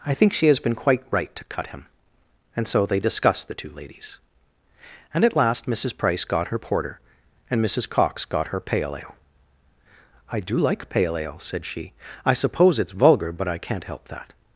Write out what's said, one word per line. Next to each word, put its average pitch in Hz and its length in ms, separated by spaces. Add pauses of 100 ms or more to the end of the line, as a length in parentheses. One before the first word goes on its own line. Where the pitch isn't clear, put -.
I 147 100
think 208 180
she - 140
has 147 120
been 117 160
quite 127 260 (100)
right 90 240
to - 100
cut - 220
him." - 200 (680)
And 113 120
so 101 180
they 98 140
discussed - 480
the - 80
two - 140
ladies. - 480 (960)
And 170 100
at 226 120
last 117 320
Missus 120 260
Price 87 320
got 87 220
her 117 120
porter, 78 440 (500)
and 117 100
Missus 113 260
Cox - 380
got 80 240
her 95 120
pale 73 340
ale. - 220 (1120)
"I 117 80
do 104 180
like - 340
pale 85 260
ale," 78 220
said - 260
she; 82 280 (320)
"I 131 100
suppose 170 440
it's 95 140
vulgar, 95 400
but 87 160
I 85 100
can't 98 260
help 76 240
that. - 260 (200)